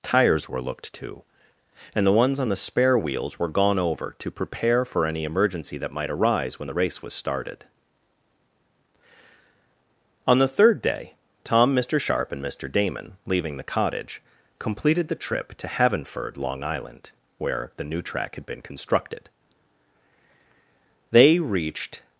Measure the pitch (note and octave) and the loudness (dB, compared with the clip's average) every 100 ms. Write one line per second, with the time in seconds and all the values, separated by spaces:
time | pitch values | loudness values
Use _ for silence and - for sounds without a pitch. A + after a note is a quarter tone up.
0 | - B2+ A#2+ D#2 - B1+ B1+ - - - | 2 4 4 2 -2 -6 -6 -8 -12 -12
1 | A#1+ E2+ _ _ _ _ _ _ - A2 | -12 -12 _ _ _ _ _ _ -4 2
2 | G2 G#2 B2+ C3+ A#2+ G2 - - C3 B2 | 4 4 4 2 -2 -2 -2 2 4 2
3 | D#2 C2 C2+ - E2+ D#2+ G2+ G2 F2 D#2 | 0 -4 -6 -4 -2 2 4 4 0 -2
4 | - - - - F#2+ - A#2 A#2+ B2+ F2+ | -6 -8 -10 -6 -6 -2 0 2 0 0
5 | D#2+ D#2+ D#2 E2+ G2+ F2+ D2+ C#2+ C#2+ D2+ | 0 0 -2 0 0 0 -8 -8 -6 -6
6 | D2 D2+ A2+ G2+ C2 - D2+ D2+ F#2 - | -4 0 2 2 -4 -8 -6 -2 -2 -4
7 | A#1 - - C2+ B1 - - _ _ _ | -10 -8 -4 -4 -6 -14 -20 _ _ _
8 | _ _ _ _ _ _ _ _ _ _ | _ _ _ _ _ _ _ _ _ _
9 | _ - - _ _ _ _ _ _ _ | _ -20 -20 _ _ _ _ _ _ _
10 | _ _ - B2+ C3+ - A3 D#3 D2 G#1 | _ _ 2 4 4 6 4 4 -2 -4
11 | G#1 _ _ _ - A#2 B2 C3 B2 D3 | -10 _ _ _ 2 4 6 4 2 -2
12 | - B1 B1+ C#2 C#2 - C#2 G2 G2+ A#1 | 0 -2 -2 -4 -6 -6 -2 0 0 -4
13 | G1+ F#2+ - F#2 D#2 C#2 - A2+ G2 G#1 | -12 -16 -2 -2 -2 -8 -4 -2 0 -2
14 | - - _ _ _ _ A2 G#2 D3+ D#3+ | -10 -16 _ _ _ _ -6 0 0 0
15 | D#3+ E3 - - - - - - B2 F#2+ | -2 -6 -4 -6 -6 -10 -10 2 2 2
16 | C#2+ - A#1 A1 C2 C2+ D2+ D2+ A#1 A#1+ | -4 -8 -8 -6 -4 -4 -4 -6 -6 -16
17 | - _ _ _ D2 A#1+ B1 - D2 E2 | -20 _ _ _ -4 -4 -6 -8 -4 -4
18 | - - G1+ - C#2 A#1+ - C#2+ - G#2 | -4 -6 -6 -8 -12 -12 -12 -14 0 0
19 | - - - _ _ _ _ _ _ _ | 0 -14 -14 _ _ _ _ _ _ _
20 | _ _ _ _ _ _ _ _ _ _ | _ _ _ _ _ _ _ _ _ _
21 | _ A#2 C#3+ F3 D3 F#2+ D#2 - - - | _ 8 8 6 0 0 -2 -6 -12 -14
22 | _ | _